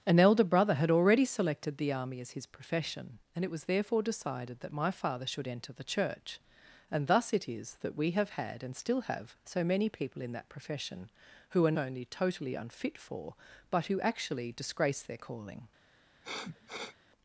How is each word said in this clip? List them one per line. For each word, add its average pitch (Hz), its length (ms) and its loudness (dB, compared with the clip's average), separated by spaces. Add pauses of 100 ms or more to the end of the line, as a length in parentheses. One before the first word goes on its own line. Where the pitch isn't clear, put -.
An 170 160 8
elder 208 240 10
brother 185 300 6
had 156 160 2
already 190 360 8
selected 151 520 -2
the 143 140 0
army 131 280 -4
as 123 120 -10
his 135 160 -10
profession, - 720 -6 (160)
and 175 100 -2
it 170 60 -6
was 160 140 -8
therefore 208 360 2
decided 127 600 -4
that - 120 -8
my 151 160 0
father 131 380 -4
should 131 200 -6
enter 123 260 -8
the 139 100 -12
church: - 560 -4 (500)
and 147 160 0
thus 196 280 4
it 202 140 0
is 117 340 -8
that - 140 -4
we 151 140 0
have 196 220 0
had, 117 320 -6
and 131 120 -8
still 247 260 -2
have, - 340 -6 (100)
so - 180 -2
many 196 260 2
people 135 340 -6
in 120 80 -6
that - 180 -10
profession, - 600 -8 (400)
who 170 160 6
are 156 100 4
only 131 300 -4
totally 165 480 -2
unfit - 420 -6
for, - 380 -10 (380)
but 170 140 2
who 196 160 0
actually 127 500 -2
disgrace 143 500 -2
their - 160 -10
calling. 113 480 -12 (1600)